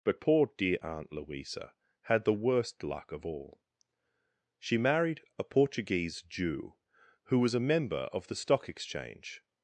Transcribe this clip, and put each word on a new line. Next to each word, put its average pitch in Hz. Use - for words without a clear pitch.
But -
poor 151
dear 92
Aunt 80
Louisa 73
had 113
the 107
worst 123
luck 73
of 78
all. 73
She -
married 156
a 113
Portuguese 98
Jew, -
who 127
was 120
a 123
member 120
of 95
the 107
Stock -
Exchange. -